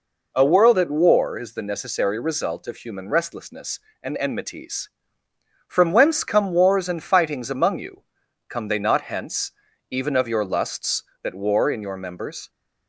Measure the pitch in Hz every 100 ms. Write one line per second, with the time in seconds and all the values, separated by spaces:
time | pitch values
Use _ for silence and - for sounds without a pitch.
0 | _ _ _ 127 139 180 233 202 160 151
1 | 175 117 76 95 120 - 104 101 123 -
2 | 101 107 143 151 90 87 - - 117 98
3 | 95 156 - 101 - 80 - - _ _
4 | 131 147 139 110 92 82 67 - - _
5 | _ _ _ _ _ _ _ - 170 190
6 | 302 302 - 208 196 170 185 196 180 170
7 | - 185 156 135 120 131 175 160 76 -
8 | _ _ _ _ _ 120 107 107 104 143
9 | - 101 92 - - _ _ _ _ 127
10 | 131 135 117 113 98 87 87 - - -
11 | _ _ 107 92 104 104 139 117 101 95
12 | 92 90 120 160 - _ _ _